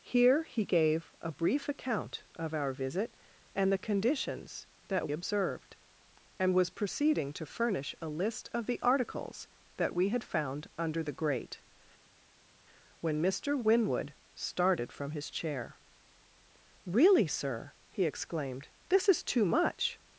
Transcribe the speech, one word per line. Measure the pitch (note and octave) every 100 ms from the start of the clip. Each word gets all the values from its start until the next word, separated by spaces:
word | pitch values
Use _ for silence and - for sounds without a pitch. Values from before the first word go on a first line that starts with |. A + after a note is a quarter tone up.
Here | - B3 A#3+ D4
he | D#4+ -
gave | G3 F3 D#3 D#3+ - _
a | E3
brief | - E3+ C#4+ -
account | C#4 C4 G3+ A#2 - -
of | - E3
our | D#3 C#3+
visit | C3 C3 D#3+ A#3 - - - _
and | - G3
the | F#3+
conditions | - G3+ A3 D4 - B2+ - - - _ -
that | F#3+ D3+
observed, | D#3 - G#3 F3 B2+ - - _ _ _ - _ -
and | F#3
was | F3+ F3+
proceeding | - G3+ - D4 G#3+ C#3
to | -
furnish | D#3 - A#3 D#3+ C#3+ -
a | D#3+
list | D3+ G#3 - -
of | A#3+ A3
the | -
articles | B3 C4+ A#3+ - G1+ - - _ _ -
that | F3+
we | F3 F#3+
had | A#3
found | - E3+ C#3+ C#3+ - -
under | E3 D#3+
the | D#3
grate, | - D#3 B2+ - - - - - - _ _ _ _ _ _ _ - - _
when | E3 D3+
Mister | F3 - - C#4+
Winwood | G#3+ A#3 G#3 B2 C#3 - _
started | - - - F#3 F3+ B2
from | - C#3+
his | D3 -
chair. | - D#3+ C#3 A#2 - - _ _ _ _ _ _ _ _ -
"Really, | - F#3 F4 F4+ E3
sir!" | - C#3 A2+ C#3 - _
he | -
exclaimed, | E3+ - - E3 C#3 B2+ - _ _
"this | F#4 -
is | E4+
too | - B3 F#3+
much! | A3 - - - - _